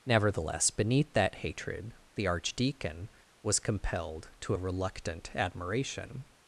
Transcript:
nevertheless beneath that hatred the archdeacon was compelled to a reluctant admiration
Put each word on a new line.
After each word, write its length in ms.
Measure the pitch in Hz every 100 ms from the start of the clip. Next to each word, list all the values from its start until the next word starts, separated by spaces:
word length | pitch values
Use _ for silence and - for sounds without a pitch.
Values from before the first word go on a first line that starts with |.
nevertheless 640 | 135 113 104 98 78 78 -
beneath 420 | - 107 131 156
that 220 | - 95
hatred 580 | - - - - - 113 - -
the 120 | - 95
archdeacon 800 | 87 - - 131 - 92 80 101 - - _
was 160 | 107 -
compelled 720 | - 104 - 92 80 80 - -
to 120 | -
a 60 | 95
reluctant 760 | 92 92 92 - - 82 -
admiration 920 | - 92 92 87 113 139 - 90 131 - _